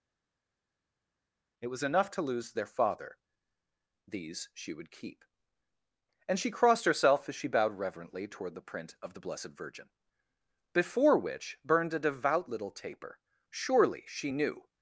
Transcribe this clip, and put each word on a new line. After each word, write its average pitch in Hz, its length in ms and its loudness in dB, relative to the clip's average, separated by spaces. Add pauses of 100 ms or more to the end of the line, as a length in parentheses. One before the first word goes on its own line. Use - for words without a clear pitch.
(1600)
It 120 80 -6
was 127 140 -6
enough 175 280 2
to 180 120 -4
lose 123 300 -4
their 107 140 -2
father; - 500 0 (880)
these 85 460 -8
she - 220 -10
would 78 160 -14
keep. - 340 -16 (1040)
And 190 100 2
she 240 120 -4
crossed 233 340 4
herself 147 460 4
as 131 40 -10
she - 140 -6
bowed 110 300 2
reverently 92 480 -6
toward 90 280 -10
the 90 60 -10
print 82 400 -12
of 92 140 -12
the 98 60 -14
Blessed 82 320 -10
Virgin, 73 360 -14 (880)
before 240 420 6
which 82 480 -4
burned 160 300 2
a 160 40 -2
devout 143 520 0
little 104 240 -6
taper. - 480 -14 (320)
Surely, 180 560 2
She - 240 -6
knew! 139 340 -4 (160)